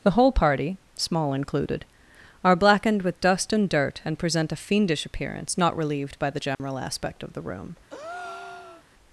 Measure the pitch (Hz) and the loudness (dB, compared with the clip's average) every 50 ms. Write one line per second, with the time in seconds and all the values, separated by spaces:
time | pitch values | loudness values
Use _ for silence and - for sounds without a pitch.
0 | _ 202 165 220 254 269 262 - 175 151 139 127 135 160 190 - _ _ _ - | _ 4 6 6 6 6 6 6 4 4 2 2 -2 -4 -6 -8 _ _ _ -8
1 | - - 175 165 156 143 135 135 143 - - 139 - - - - - _ _ _ | -4 -2 0 0 0 0 0 -2 -2 -2 -2 -2 -2 -2 -4 -6 -8 _ _ _
2 | - - - - - - - - - 185 180 170 196 202 208 196 - 226 214 202 | -20 -20 -20 -20 -20 -20 -18 2 4 4 6 8 8 6 6 6 4 2 0 2
3 | 180 185 160 _ - 180 190 175 - - 220 220 208 170 - 151 139 - - - | 0 -2 -2 _ 2 2 2 2 0 -2 0 0 2 2 2 0 0 0 -4 -6
4 | - 156 160 - - 170 160 165 160 156 160 - - - 202 208 214 175 156 - | -6 -6 -4 -2 -2 0 0 0 0 -2 -4 -8 -2 0 2 2 2 2 0 -2
5 | - - - - 143 - - - 151 - - - 175 165 - - 160 147 147 143 | -4 -8 -8 -8 -6 -6 -8 -8 -6 -6 0 2 2 2 2 0 -2 -2 -2 -4
6 | 139 135 - - 151 139 - 147 - 139 135 - 135 135 135 127 127 131 - - | -4 -8 -6 -4 -4 -4 -2 -4 -4 -4 -4 -4 -6 -8 -6 -6 -6 -6 -6 -6
7 | - - - - - - - - 165 - 90 95 - - 170 - - _ - 539 | -6 -8 -8 -10 -14 -12 -12 -10 -10 -10 -10 -10 -10 -14 -14 -18 -18 _ -18 -14
8 | 605 659 698 719 698 698 698 698 698 698 698 698 679 679 - - _ _ _ _ | -14 -12 -12 -12 -12 -12 -12 -14 -14 -14 -16 -16 -18 -20 -20 -20 _ _ _ _
9 | _ _ | _ _